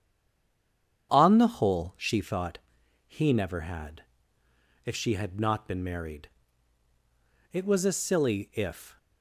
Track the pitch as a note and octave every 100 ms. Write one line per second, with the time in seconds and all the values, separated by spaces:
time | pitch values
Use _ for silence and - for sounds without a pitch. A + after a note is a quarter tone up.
0 | _ _ _ _ _ _ _ _ _ _
1 | _ C3 E3+ A3 A#3 - G#2+ F2 F2+ -
2 | - A2 - G2 F2 - _ _ _ _
3 | _ - D#3 A#2+ F#2 F2 D#2+ E2 D2+ D#2
4 | _ _ _ _ _ _ _ _ - -
5 | B2 G2 G2+ G2 A2 A2 - F#2 F2+ F2
6 | E2 D2 - _ _ _ _ _ _ _
7 | _ _ _ _ _ F3 F#3+ G3 F#3+ -
8 | - F3+ C3+ G2+ G2+ - F#2 - - -
9 | _ _